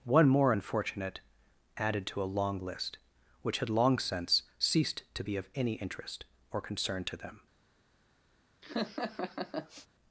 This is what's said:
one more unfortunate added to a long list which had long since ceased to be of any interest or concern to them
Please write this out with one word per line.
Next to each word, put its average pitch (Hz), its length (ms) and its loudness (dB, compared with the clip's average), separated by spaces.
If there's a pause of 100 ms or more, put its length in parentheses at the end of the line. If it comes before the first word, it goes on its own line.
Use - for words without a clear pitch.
one 143 240 8
more 135 240 6
unfortunate 101 680 -2 (560)
added 107 320 0
to - 140 -4
a - 20 0
long 98 360 0
list - 380 -8 (440)
which - 160 -2
had 113 120 -2
long 120 280 6
since - 440 0 (160)
ceased - 460 0 (100)
to - 100 -6
be 104 140 -2
of 95 180 -4
any 120 200 0
interest - 500 -8 (260)
or 104 100 -4
concern 98 440 -4
to - 120 -6
them - 240 -14 (2750)